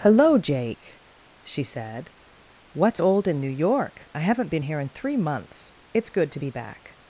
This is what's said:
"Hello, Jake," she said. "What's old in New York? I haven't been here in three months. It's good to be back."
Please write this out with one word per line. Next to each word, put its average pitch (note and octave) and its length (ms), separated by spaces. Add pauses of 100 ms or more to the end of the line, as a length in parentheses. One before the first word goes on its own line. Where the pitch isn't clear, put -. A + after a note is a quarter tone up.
"Hello, B3+ 360
Jake," B2+ 600 (440)
she - 180
said. A#2 480 (640)
"What's F#3 260
old G3 300
in D#3 100
New C3+ 120
York? E3+ 640
I D3+ 60
haven't G3+ 300
been D#3 120
here D3 180
in C#3 120
three C#4 260
months. D3 560 (200)
It's A3 160
good D#3+ 220
to - 80
be C#3+ 140
back." - 480 (120)